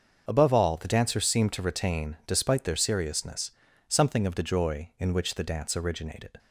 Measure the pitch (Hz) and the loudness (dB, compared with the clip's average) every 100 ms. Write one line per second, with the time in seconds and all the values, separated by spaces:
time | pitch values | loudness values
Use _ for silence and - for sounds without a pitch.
0 | _ _ - 113 147 123 90 82 90 110 | _ _ -2 4 6 6 4 2 0 2
1 | 117 107 - 117 107 - 90 - 98 82 | 2 0 0 2 2 0 -4 -2 -2 -2
2 | 76 76 - 92 - 135 - 80 - 104 | -4 -10 -2 -2 2 0 0 -2 0 0
3 | 78 - - - - _ _ _ _ - | -2 -4 -8 -10 -10 _ _ _ _ 2
4 | 147 123 95 87 85 92 82 73 82 _ | 4 4 0 0 0 2 0 -2 -10 _
5 | 92 90 - - 85 80 73 87 85 80 | 0 0 -2 -6 -6 -6 -4 -4 -4 -6
6 | 80 - - - _ | -8 -12 -18 -20 _